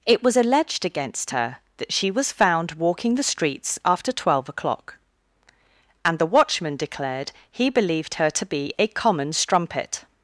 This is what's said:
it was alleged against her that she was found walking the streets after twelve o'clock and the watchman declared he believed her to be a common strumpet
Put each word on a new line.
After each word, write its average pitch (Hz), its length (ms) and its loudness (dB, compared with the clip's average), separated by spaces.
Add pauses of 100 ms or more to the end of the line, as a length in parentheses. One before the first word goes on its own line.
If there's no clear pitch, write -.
it - 180 4
was 240 120 4
alleged 254 480 2
against - 480 -6
her 123 280 -2 (180)
that - 160 -8
she 196 180 0
was 247 220 -2
found 170 420 2
walking 175 420 0
the 269 160 -2
streets - 520 -4
after 180 300 0
twelve 143 340 0
o'clock - 500 -6 (1080)
and 165 120 2
the 165 140 2
watchman 175 460 2
declared 139 560 -6 (180)
he 247 160 0
believed 170 460 0
her 156 160 2
to - 160 -4
be 143 320 -6
a 214 100 2
common 156 460 0
strumpet - 720 -2 (180)